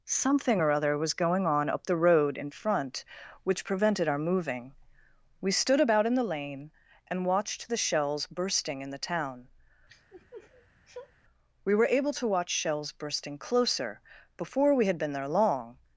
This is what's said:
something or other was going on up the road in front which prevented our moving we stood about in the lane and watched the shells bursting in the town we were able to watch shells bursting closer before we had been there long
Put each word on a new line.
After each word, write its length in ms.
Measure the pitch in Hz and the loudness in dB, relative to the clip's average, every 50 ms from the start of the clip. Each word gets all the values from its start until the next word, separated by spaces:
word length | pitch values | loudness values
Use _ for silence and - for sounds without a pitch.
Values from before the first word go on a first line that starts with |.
| _ | _
something 580 | - - - - 269 277 277 - 262 226 185 | -6 -6 -2 2 2 2 2 2 2 2 4
or 120 | 160 151 | 4 2
other 240 | 147 147 147 147 147 | 2 2 2 0 0
was 160 | 147 160 156 | 0 0 -2
going 340 | - - 175 165 175 196 190 | -2 0 0 0 2 2 2
on 220 | 165 147 147 147 | 2 2 2 0
up 180 | 147 - - - | 0 -2 -4 -2
the 120 | - 180 | -2 0
road 400 | 165 165 175 170 156 147 143 135 | 4 6 6 6 6 6 2 0
in 140 | - 143 143 | -4 -8 -10
front 520 | - - - 214 202 160 139 131 - - - - - - - - - - _ | -10 -6 -2 0 0 0 -2 -4 -8 -12 -14 -14 -20 -20 -18 -20 -20 -6 _
which 220 | 185 190 - - | -2 -2 -2 -2
prevented 420 | - 196 185 208 214 208 190 170 | -4 0 2 2 2 2 2 0
our 100 | 156 143 | 0 0
moving 560 | 143 156 170 185 190 165 147 123 123 120 131 - - - - - - - _ _ _ _ _ _ _ | 0 0 0 0 0 0 -2 -6 -6 -8 -14 -18 -20 -20 -20 -20 -20 -20 _ _ _ _ _ _ _
we 100 | - 196 | -2 -2
stood 300 | 185 - - - 262 277 | 0 0 2 2 4 4
about 240 | 302 233 214 214 214 | 4 4 4 4 4
in 80 | 233 247 | 4 2
the 100 | 254 247 | 0 0
lane 480 | 202 160 147 143 143 139 135 147 151 _ _ _ _ - _ _ | 0 -2 -4 -6 -8 -8 -10 -12 -14 _ _ _ _ -20 _ _
and 180 | - 180 185 180 | -6 -4 -2 0
watched 420 | 180 185 196 208 - - - - | 2 2 0 0 -2 -8 -10 -6
the 80 | - 233 | -6 -4
shells 500 | 214 - - 180 156 147 143 147 147 - | -2 0 0 2 0 2 0 -2 -4 -6
bursting 540 | - 151 175 185 196 - - - - 143 135 | -8 -6 -4 -4 -2 -2 -2 -2 -4 -8 -6
in 120 | 139 139 | -8 -10
the 140 | 139 135 - | -10 -10 -6
town 440 | - 175 170 151 135 127 123 123 - _ - - _ _ _ _ _ - _ _ _ 381 370 _ _ 494 403 - - _ - _ _ _ _ _ - - - 554 _ _ _ _ _ _ _ _ _ _ _ _ | -4 -2 -2 -2 -4 -8 -12 -18 -20 _ -20 -20 _ _ _ _ _ -20 _ _ _ -20 -20 _ _ -20 -20 -20 -20 _ -20 _ _ _ _ _ -20 -18 -18 -18 _ _ _ _ _ _ _ _ _ _ _ _
we 120 | 190 202 | 0 2
were 100 | 208 233 | 2 4
able 280 | - 240 277 269 294 277 | 4 2 2 2 0 -4
to 140 | - 247 | -2 -2
watch 220 | 226 196 180 175 - | 0 0 0 -2 -2
shells 420 | - - - 165 151 151 147 - | -4 -2 -2 -2 -2 -2 -4 -8
bursting 460 | - _ 151 147 143 - - 147 143 | -10 _ -8 -6 -6 -6 -6 -10 -12
closer 640 | 143 - - 240 247 247 226 - - 131 110 104 - _ - - - - _ _ | -10 -6 0 2 2 2 2 -2 -4 -4 -6 -8 -12 _ -20 -20 -20 -20 _ _
before 380 | - 170 - - 262 277 285 285 | -10 -10 -4 0 2 4 4 4
we 140 | 254 220 | 4 4
had 100 | 190 180 | 2 2
been 140 | 147 156 147 | 0 -2 -4
there 160 | 143 139 139 | -2 -4 -4
long 500 | 143 156 196 220 202 151 131 117 117 123 - _ _ _ | 0 2 2 4 4 2 -2 -4 -10 -18 -20 _ _ _